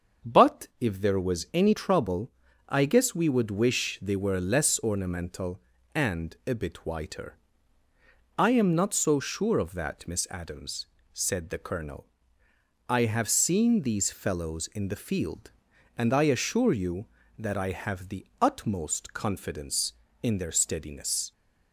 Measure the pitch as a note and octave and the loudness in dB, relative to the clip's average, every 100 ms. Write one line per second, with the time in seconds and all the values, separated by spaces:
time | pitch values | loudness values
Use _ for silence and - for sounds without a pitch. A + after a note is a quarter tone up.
0 | _ _ A#2 D3 G3 - - _ A#2 F#2+ | _ _ 4 8 8 4 -20 _ -2 0
1 | G2+ G2 F#2 F2 - E3+ G#3 G#3 - F3+ | 0 2 0 -2 -2 2 2 2 2 2
2 | A2+ F2+ A#2+ _ _ _ - C#3 C#3+ A#3+ | 2 -2 -4 _ _ _ -2 0 6 4
3 | B3+ E3+ E3 B2+ G#2+ G2 B2 A#2+ - - | 4 0 2 2 0 2 2 2 -4 -6
4 | F#2+ G2 G2 F#2 F2+ B2+ - - A#2 G2+ | -4 0 0 0 2 2 2 0 0 -2
5 | F#2 F2 F2+ - F2+ F2+ _ _ _ D#3+ | -2 -4 -6 -6 -6 -8 _ _ _ -2
6 | B2+ E2+ E2 - - A#2+ F2 - - D#2+ | -2 -2 -6 -8 -6 -4 -4 -6 -8 -6
7 | D#2 - - - _ _ _ _ _ _ | -8 -10 -14 -18 _ _ _ _ _ _
8 | _ _ _ - G3 B3+ G3 E3 G3+ - | _ _ _ 0 4 6 4 4 2 0
9 | - C#3+ - - G#3+ E3 E2 F2+ D2 - | 2 2 0 -2 0 0 0 -4 -6 -8
10 | - F2 - F#2 E2 C#2+ C#2+ - - _ | -8 -6 -6 -8 -10 -12 -10 -12 -14 _
11 | _ - - F#2 E2+ - - F2+ D2+ C2 | _ -6 -4 -4 -4 -10 -6 -6 -6 -12
12 | _ _ _ _ _ _ _ _ - B2 | _ _ _ _ _ _ _ _ -2 2
13 | A#2 A2+ A2 - - F#3 A#3 A3+ B2+ G#2 | 2 0 0 0 2 4 4 4 2 0
14 | - - A2 F2+ E2 D#2+ - G#2 G2 G2 | -2 -2 -4 -2 -4 -6 -6 -6 -4 -6
15 | - F#3+ F2 - - _ _ _ _ - | -2 -2 -2 -6 -16 _ _ _ _ -2
16 | A#2 C3 D3+ B2 - A3+ B3 A#2 F2+ F2 | 2 4 4 2 0 2 2 2 0 -4
17 | G#2+ _ _ - A2 G2 F#2+ F2 - F#2 | -10 _ _ -8 -4 -2 -2 -4 -6 -6
18 | F#2 F#2+ - _ C4+ C#4 - F#2+ D2+ - | -8 -10 -12 _ 0 2 -4 -4 -4 -6
19 | - - A2 F#2 - D2+ - - - _ | -8 -6 -4 -4 -6 -8 -6 -4 -4 _
20 | _ _ B2 G2+ E2+ - - E2 D#2 C#2+ | _ _ -2 -2 -2 -2 0 -4 -6 -10
21 | - - - _ _ _ _ | -6 -6 -6 _ _ _ _